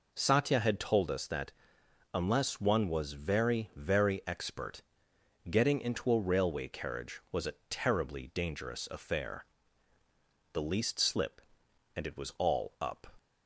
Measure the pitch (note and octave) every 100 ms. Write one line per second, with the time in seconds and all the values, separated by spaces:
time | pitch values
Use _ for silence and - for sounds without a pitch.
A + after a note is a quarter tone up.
0 | _ - - C#3 - C3 G#2+ G2+ - G#2+
1 | E2 C2+ - D2+ C#2 _ _ _ _ _
2 | _ F2 F2+ B2 C3+ - G2+ G#2+ G2 D#2+
3 | D2 D2 D2 G#2 A#2 A#2 G#2+ - D2+ G2
4 | G#2 F#2+ - F2 - - A1 - _ _
5 | _ _ _ _ F2 G#2 B2+ C#3+ A#2+ A#2+
6 | B2 A2+ F#2 F#2 F2+ D2 C2 - C#2 A#1+
7 | A#1+ - _ F2+ D#2 - _ - C3 G2+
8 | C#2 C#2+ B1+ - E2+ C#2+ B1+ A#1+ - -
9 | - D#2+ A#1+ G1+ - _ _ _ _ _
10 | _ _ _ _ _ D#2+ D2+ G2 A2+ -
11 | - G#2 C#2 - _ _ _ _ _ -
12 | D2+ C#2+ C2+ - F2+ C2+ G#1 _ B1+ -
13 | - - _ _